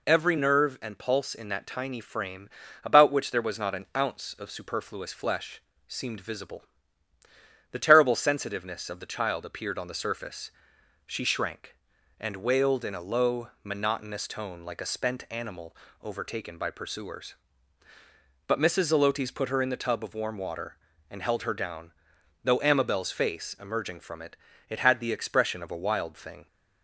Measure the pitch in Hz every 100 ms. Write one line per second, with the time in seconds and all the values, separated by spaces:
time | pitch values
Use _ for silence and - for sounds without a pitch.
0 | - 160 165 165 139 143 147 131 110 104
1 | - 135 139 - 104 98 - 127 135 123
2 | - 113 95 92 101 - - - - 147
3 | 147 139 - 120 113 104 104 95 - 135
4 | 139 - - - 104 - 104 113 - 101
5 | 90 - 120 92 - - _ _ _ -
6 | 127 107 92 107 92 87 _ _ _ _
7 | _ _ - - - _ _ 120 - 156
8 | 135 113 147 143 117 98 92 87 - 90
9 | 92 - 113 85 85 - 104 95 90 85
10 | 107 98 - - - _ _ _ _ _
11 | - - 123 - 95 82 - _ _ _
12 | _ _ 110 95 110 131 139 131 107 95
13 | 90 117 123 123 113 _ 101 101 107 113
14 | 107 104 - - 101 87 87 87 113 -
15 | 127 127 - 117 117 90 82 - - _
16 | 107 98 92 113 101 85 87 - 92 -
17 | 98 87 - - _ _ _ _ - -
18 | - _ _ _ - 123 156 190 156 151
19 | 143 139 127 - 127 131 131 127 - 117
20 | 107 110 110 104 92 82 82 - _ _
21 | _ 101 95 117 120 101 92 82 85 _
22 | _ _ _ _ 131 123 147 143 113 101
23 | 92 - 127 82 - - 98 113 101 87
24 | - 82 82 - _ - _ 110 127 123
25 | 117 104 - 131 120 90 85 85 95 107
26 | 82 78 82 85 80 _ _ _